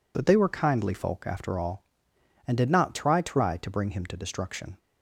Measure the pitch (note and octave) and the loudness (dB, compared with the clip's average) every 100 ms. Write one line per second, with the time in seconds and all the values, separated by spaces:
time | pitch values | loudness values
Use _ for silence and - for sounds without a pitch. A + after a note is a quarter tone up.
0 | _ - B2+ G#3+ F#3+ - D3+ B2 G2+ F#2+ | _ 0 4 6 4 2 0 2 0 -2
1 | F2+ - - F#2+ - F#2 F2 F#2 _ _ | -4 -4 -6 -6 -4 -2 -4 -6 _ _
2 | _ _ _ _ - A#2+ B2+ F3+ D3 - | _ _ _ _ -4 0 4 4 2 0
3 | C#3+ E3+ E3+ C#3 G2+ E2 - G2+ G2+ G2 | 2 2 2 0 0 -2 -4 -4 -2 -4
4 | F2+ F#2 F#2+ - F#2 - - G2 _ _ | -6 -8 -8 -6 -6 -8 -12 -16 _ _